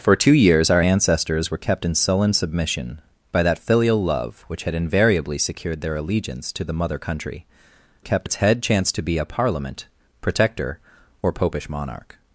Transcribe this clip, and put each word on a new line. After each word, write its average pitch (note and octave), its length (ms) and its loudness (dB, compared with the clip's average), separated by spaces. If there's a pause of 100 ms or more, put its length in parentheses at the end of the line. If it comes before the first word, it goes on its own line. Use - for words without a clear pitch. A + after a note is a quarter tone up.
For G2+ 140 6
two - 180 4
years F2 380 6
our F2 100 6
ancestors E2+ 720 2
were D#2 60 -4
kept - 280 -4
in E2+ 80 -2
sullen G2 400 0
submission D#2 680 -4 (320)
by F2 100 2
that E2 160 2
filial A2+ 420 2
love C2 460 -4
which - 160 -10
had E2 100 -4
invariably E2 640 2
secured D#2+ 440 -6
their D#2 160 -4
allegiance D2+ 560 -6
to - 100 -8
the E2 160 -4
mother D2+ 200 -4
country, - 460 -8 (560)
kept - 280 -2
its - 140 -8
head A2+ 260 2
chanced G2 320 0
to E2+ 80 -4
be E2 160 -2
a D2 60 -2
Parliament, D2+ 640 -4 (320)
Protector D#2 580 -2 (440)
or F2+ 100 0
popish D#2+ 360 -2
monarch. C#2 480 -10 (180)